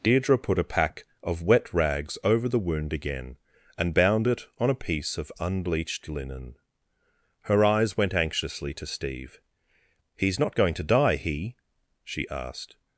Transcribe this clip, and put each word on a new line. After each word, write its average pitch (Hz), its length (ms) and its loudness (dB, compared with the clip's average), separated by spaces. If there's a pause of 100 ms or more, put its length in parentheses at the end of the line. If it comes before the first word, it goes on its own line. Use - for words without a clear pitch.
Deirdre 127 340 4
put 92 220 0
a 85 40 2
pack - 420 -2 (160)
of 85 220 -4
wet 110 300 4
rags 73 500 0
over 113 260 2
the 120 100 2
wound 78 340 -2
again, 67 440 -6 (400)
and 87 160 0
bound 104 340 4
it - 200 -2 (100)
on 120 120 0
a 135 60 2
piece 80 420 -4
of 78 220 -6
unbleached 87 720 -2
linen. 65 460 -8 (880)
Her 104 220 4
eyes 107 320 2
went 98 160 0
anxiously 76 600 -4
to 78 120 -12
Steve. 65 540 -10 (760)
"He's 95 240 0
not - 160 -2
going 90 200 4
to 87 80 -6
die, 110 320 2
he?" 80 400 -6 (480)
she - 260 -8
asked. 64 480 -12 (220)